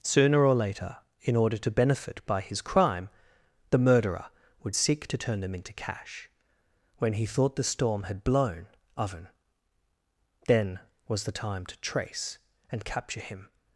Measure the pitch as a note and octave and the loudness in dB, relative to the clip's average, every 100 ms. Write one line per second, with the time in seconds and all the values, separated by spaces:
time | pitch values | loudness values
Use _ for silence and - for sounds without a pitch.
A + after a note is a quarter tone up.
0 | - D3 C#3 D3 C#3 B2 G#2 G2 F#2 - | 2 4 6 6 6 4 2 -4 -10 -12
1 | _ _ - A#2 A2+ A2 - A2 B2+ C3+ | _ _ 0 2 2 2 0 2 4 2
2 | - - - G2 - G3+ - G3 E3+ F2+ | -4 -12 -4 -4 -4 -8 2 4 4 0
3 | F#2+ - _ _ _ _ _ C3 B2+ B2 | -8 -16 _ _ _ _ _ 4 6 6
4 | G#2+ E2+ - _ _ _ G#2+ - - D3+ | 4 -6 -10 _ _ _ -6 -2 0 -2
5 | - - - G#2 F#2+ F#2 - - - - | -4 -6 -4 -4 -4 -8 -10 -10 -10 -10
6 | - - - _ _ _ _ _ _ _ | -14 -16 -18 _ _ _ _ _ _ _
7 | A#2 G#2+ A2 - C3+ C#3 C3 - B2 G#2 | -2 0 -2 2 0 0 -4 0 0 0
8 | F#2 F#2+ B2+ C3+ B2+ E2 F#2+ _ _ - | -4 -4 2 2 2 -2 -14 _ _ -6
9 | G#2 F2 F2+ _ _ _ _ _ _ _ | -4 -6 -16 _ _ _ _ _ _ _
10 | _ _ _ _ - A#2 G2+ F#2 - _ | _ _ _ _ 2 2 2 -6 -16 _
11 | - G#2+ - - A2 F#2+ F2+ - - B2+ | -8 -6 -4 -6 -6 -6 -10 -10 -6 -4
12 | F2+ - - - _ _ _ A#2 - - | -6 -10 -10 -12 _ _ _ -10 -6 -8
13 | - - - F#2+ G2 _ _ | -8 -12 -12 -14 -16 _ _